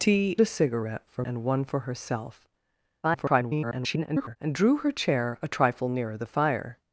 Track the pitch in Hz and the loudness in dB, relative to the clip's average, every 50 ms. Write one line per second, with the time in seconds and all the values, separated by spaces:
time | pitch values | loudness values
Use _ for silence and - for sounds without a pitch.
0 | - 214 208 202 196 196 180 - 226 - - - 165 131 117 117 110 110 110 - | 4 4 4 4 2 0 4 4 2 2 4 0 0 2 2 -2 -4 -4 -6 -8
1 | _ _ _ - 127 123 123 117 113 127 135 135 139 - - 143 113 123 123 - | _ _ _ -6 -4 -4 -4 -4 -2 0 0 0 0 -2 -4 -4 -4 -4 -8 -8
2 | - - 123 113 113 - - _ _ _ _ _ _ _ _ _ _ _ _ _ | -4 -6 -4 -4 -4 -10 -16 _ _ _ _ _ _ _ _ _ _ _ _ _
3 | - 160 165 160 - 139 143 127 123 117 151 151 147 117 113 127 123 - - 156 | 0 0 0 0 2 2 2 2 2 2 -2 -2 -2 -2 -4 -4 -4 -2 -2 -2
4 | 160 - 156 277 - - 123 _ - 156 139 143 190 233 285 294 - 294 277 - | -2 0 -2 -2 -2 -4 -12 _ -4 -4 0 4 4 4 4 4 0 -2 -2 0
5 | - - 143 123 120 120 120 - - - - - 139 123 120 - 127 123 127 127 | 0 2 2 2 0 -2 -4 -6 -8 -8 0 2 2 2 2 0 -2 -2 0 -2
6 | 120 110 110 110 117 113 - 147 147 156 131 104 - 120 120 _ _ _ | -2 -4 -4 -8 -8 -4 0 0 2 2 0 -2 -4 -8 -14 _ _ _